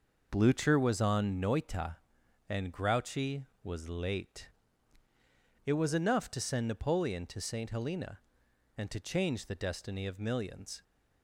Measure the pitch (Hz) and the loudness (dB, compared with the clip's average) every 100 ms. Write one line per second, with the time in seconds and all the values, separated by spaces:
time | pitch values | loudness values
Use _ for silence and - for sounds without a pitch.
0 | _ _ _ 101 113 131 - 147 127 101 | _ _ _ 6 6 6 4 4 4 4
1 | 107 104 101 92 95 143 - 92 82 78 | 2 4 2 0 0 0 -2 -6 -4 -8
2 | _ _ _ _ _ 98 92 90 101 120 | _ _ _ _ _ -4 -4 0 2 2
3 | - 135 135 139 135 _ 98 85 82 85 | 0 -4 -2 -4 -10 _ -6 -6 -4 -4
4 | 90 98 - - - _ _ _ _ - | 0 -2 -4 -16 -20 _ _ _ _ -20
5 | _ _ _ _ _ _ - 151 156 165 | _ _ _ _ _ _ 0 2 2 2
6 | 180 247 - - - 123 113 107 - 175 | 4 2 0 -6 -2 0 0 0 2 2
7 | 156 87 87 - - 113 113 113 123 180 | 2 -2 -4 -6 -6 -6 -4 -4 -2 -4
8 | - 101 _ _ _ _ _ - 104 107 | -6 -10 _ _ _ _ _ -8 -6 -6
9 | - 180 190 113 - 98 92 85 - 95 | -2 0 0 -2 -6 -4 -2 -4 -6 -4
10 | 98 92 107 127 95 - - - _ _ | -4 -2 -2 -2 -4 -10 -14 -14 _ _
11 | _ _ | _ _